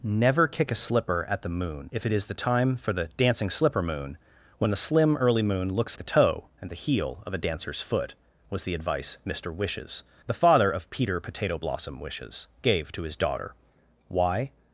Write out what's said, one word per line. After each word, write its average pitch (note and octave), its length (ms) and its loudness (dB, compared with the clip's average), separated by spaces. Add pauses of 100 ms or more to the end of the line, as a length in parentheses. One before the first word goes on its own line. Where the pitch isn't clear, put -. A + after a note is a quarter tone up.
"Never A#2+ 440 4
kick - 240 -2
a A#2 40 0
slipper G2 540 2
at G2+ 140 -4
the F2 60 -6
moon E2 420 -4
if - 160 -4
it G#2+ 60 2
is G2+ 120 2
the - 80 -10
time B2+ 420 0
for B2 160 -4
the F2 260 -2
Dancing A#2+ 340 2
Slipper C#3 320 2
Moon C#2+ 340 -4 (400)
when G#2+ 140 2
the G2+ 60 4
slim D#3 400 4
early A#2+ 260 4
moon F#2+ 300 0
looks A2+ 240 -2
the - 60 -14
toe F2 420 2 (140)
and F#2+ 120 -10
the F2 40 -8
heel E2+ 520 -2
of F#2+ 80 -6
a E2 80 -6
dancer's D#2+ 400 -4
foot," - 320 -2 (340)
was G2 140 -4
the F#2 100 -2
advice D#2 520 -4
Mister F2+ 280 -6
Wishes, - 500 -4 (220)
the A#2+ 80 -4
father C3 380 6
of F2 180 -6
Peter G2 300 -2
Potato F2 400 -6
Blossom C#2+ 420 -4
Wishes, - 460 -6 (160)
gave F2+ 300 2
to E2+ 100 -6
his D#2 120 -6
daughter. - 380 -2 (540)
"Why?" F2+ 460 0 (200)